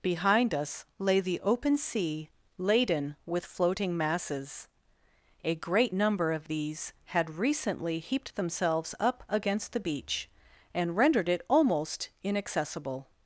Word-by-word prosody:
Behind 195 +5 +4
us 145 0 -4
lay 195 0 +4
the 185 -2 -1
open 245 +8 +3
sea, 170 - -3 0.3
laden 180 -8 +2
with 175 +1 -2
floating 180 0 0
masses; 155 -4 -2 0.8
a 165 - +1
great 185 +7 +2
number 195 -4 +2
of 160 0 -4
these 155 0 -4
had 165 -2 -1
recently 200 - 0
heaped 265 +12 -4
themselves 170 -3 0
up 245 +4 +1
against 205 0 -1
the 240 - -1
beach 155 -8 -3 0.5
and 175 0 -1
rendered 230 - +5
it 175 - +2
almost 245 - +3
inaccessible. 155 -9 -3
175 Hz, 125 wpm, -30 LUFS, 160-210 Hz, 0.8 s, rendered